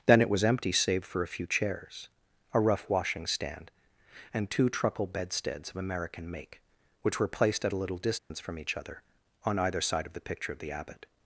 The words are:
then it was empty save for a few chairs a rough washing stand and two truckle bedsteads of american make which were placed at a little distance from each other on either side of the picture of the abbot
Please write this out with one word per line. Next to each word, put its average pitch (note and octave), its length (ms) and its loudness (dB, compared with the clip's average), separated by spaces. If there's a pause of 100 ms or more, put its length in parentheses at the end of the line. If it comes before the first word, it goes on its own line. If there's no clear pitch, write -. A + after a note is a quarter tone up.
then A#2 140 12
it A2 80 4
was G2+ 140 4
empty A2 280 2
save F#2+ 340 2
for - 160 -4
a E2+ 60 -2
few - 180 -6
chairs - 640 -4 (440)
a A#2 60 4
rough G#2+ 300 2
washing F2+ 380 0
stand - 440 -6 (640)
and G#2 160 -2
two B2+ 200 4
truckle - 360 0
bedsteads F2 640 -6
of - 60 -16
american F2+ 540 -6
make D#2 320 -12 (420)
which - 160 0
were G#2 80 4
placed - 380 2
at G2+ 80 0
a G2 40 -2
little F#2 200 -4
distance - 420 -6
from E2 180 -8
each D#2 200 -6
other - 260 -12 (400)
on G2+ 160 2
either F2+ 220 2
side D#2+ 260 -2
of E2 60 -16
the E2+ 80 -8
picture - 320 -8
of - 60 -12
the D#2 120 -8
abbot - 340 -10 (200)